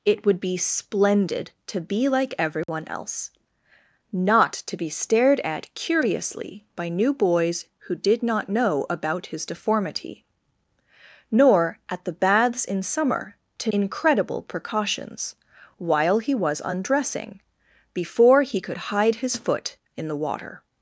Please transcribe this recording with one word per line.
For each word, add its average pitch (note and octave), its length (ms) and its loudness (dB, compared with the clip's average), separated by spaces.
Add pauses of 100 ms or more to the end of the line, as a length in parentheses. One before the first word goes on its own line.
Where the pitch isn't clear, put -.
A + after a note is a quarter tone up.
It - 200 2
would G3 140 4
be F#3 180 -2
splendid G3+ 920 0 (160)
to G3+ 120 -4
be G#3+ 300 -2
like C4 280 -2
everyone D#3+ 500 -4
else, - 420 -10 (840)
not F#3+ 420 2
to - 220 -10
be E3 140 -6
stared B3+ 520 2
at - 340 -8
curiously G#3 920 -4 (100)
by E3+ 140 -6
new G#3 240 2
boys E3+ 520 2 (220)
who F3+ 80 -2
did A#3 280 2
not A3+ 260 -2
know G3 400 0
about E3 380 -4
his - 180 -8
deformity, - 800 -4 (1040)
nor G#3+ 480 4 (100)
at - 180 -8
the F3 60 -4
baths G#3+ 540 2
in G3 160 -2
summer B3+ 560 -4 (220)
to A3+ 120 -2
incredible G3+ 720 0
precautions, - 920 -6 (440)
while E3+ 400 2
he C4+ 160 0
was D#3+ 280 -2
undressing, - 760 -4 (540)
before A#3+ 480 6
he - 180 -2
could - 320 -8
hide G#3+ 260 2
his B3 200 -4
foot - 400 -4 (180)
in D#3+ 140 -8
the D3+ 80 -4
water. - 460 -6 (200)